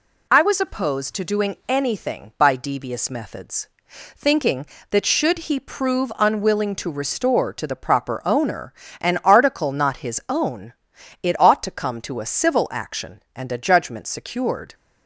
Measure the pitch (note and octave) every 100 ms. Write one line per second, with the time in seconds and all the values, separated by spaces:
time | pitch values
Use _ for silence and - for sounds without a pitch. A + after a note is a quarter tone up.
0 | _ _ _ C4+ F4 G4+ G4 - E3+ C3+
1 | C#3 - E3+ G#3 G3+ - - C4 C4+ G#3+
2 | - F2+ G#2+ _ C#3+ C3 C#3 C#3 B2+ A#2+
3 | - B2+ G#2+ F#2+ F2+ - - _ _ -
4 | - _ C#4+ D4 A3 C3 D3 - - G3+
5 | - - D4+ F4 - C#4 - - C4 B3+
6 | C4 - G#3 G#3+ G#3+ G#3 G#3 G3 E3+ C#3+
7 | C#3+ - B3+ A#3+ A#2 - C#3+ C3 - C3
8 | - A#2 - B3 C#4+ G2 B1+ _ - -
9 | E3 - - G#3 C4 - C#3 C#3 C#3+ -
10 | B2 A2+ - D4 A3+ A2+ G#2+ _ _ _
11 | - - F3+ - F#3 C4+ - - C3+ A#2
12 | - A#2+ A2 - E4 C#4 D3+ A#2+ - -
13 | - F#2 _ - B2+ B2 D3+ F3+ - A2+
14 | - - - A#3+ B3 G2+ - - _ _